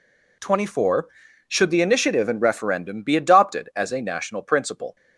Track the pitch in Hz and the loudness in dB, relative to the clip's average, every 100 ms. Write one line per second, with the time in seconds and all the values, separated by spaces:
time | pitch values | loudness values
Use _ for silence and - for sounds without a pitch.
0 | _ _ _ _ - 240 - - 98 101 | _ _ _ _ -2 -2 0 -2 0 0
1 | - - - _ _ - 185 170 175 254 | -4 -20 -20 _ _ 0 2 2 2 2
2 | 302 156 107 110 113 - 107 90 87 107 | 2 0 0 2 0 0 -4 -4 -6 -10
3 | 107 156 156 185 196 - - 101 98 127 | -2 -2 6 6 6 -4 -8 -6 -4 -4
4 | 107 85 - 104 - 147 - - - _ | -6 -6 -8 -10 -8 -8 -8 -12 -14 _
5 | _ | _